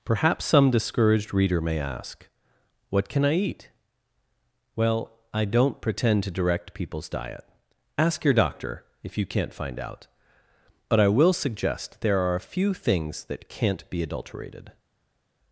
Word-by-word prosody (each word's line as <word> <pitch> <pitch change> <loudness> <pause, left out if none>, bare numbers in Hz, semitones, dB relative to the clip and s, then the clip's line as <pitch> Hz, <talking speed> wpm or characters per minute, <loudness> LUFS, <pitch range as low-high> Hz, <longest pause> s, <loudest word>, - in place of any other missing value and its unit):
Perhaps 145 +8 +2
some 140 -3 +7
discouraged 110 -2 +2
reader 95 -3 +2
may 80 -1 -1
ask, 70 -3 -8 0.6
What 100 0 0
can 140 0 +2
I 145 - +4
eat? 195 +4 -2 1.1
Well, 115 0 0 0.2
I 110 0 +1
don't 120 +5 +2
pretend 110 -1 +1
to 100 - -5
direct 90 -1 -1
people's - - -7
diet. - - -7 0.5
Ask 160 +2 +2
your 140 -3 +5
doctor, 115 - 0 0.2
if - - -11
you - - 0
can't - - -3
find 65 -3 -7
out. - - -10 0.8
But 110 - +4
I 100 - +6
will 150 - +6
suggest 140 - -3
there 100 -3 +2
are 90 -1 +1
a - - -1
few 195 - -1
things 80 - -2
that - - -9
can't 95 -1 -2
be 85 -2 -3
adulterated. 80 - -9
110 Hz, 150 wpm, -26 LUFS, 90-135 Hz, 1.1 s, some